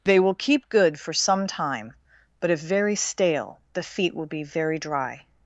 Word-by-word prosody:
They 195 -1 +7
will 190 0 +4
keep 280 +6 +1
good 180 -9 +4
for 165 - -8
some 195 +4 +3
time, 125 - -4 0.5
but 175 - -1
if 170 -2 +2
very 200 +6 +1
stale, 180 -6 0
the 180 - -4
feet 180 0 -2
will 160 - -6
be 155 0 -7
very 160 +1 -2
dry. 140 -5 -5
170 Hz, 185 wpm, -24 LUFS, 155-195 Hz, 0.5 s, They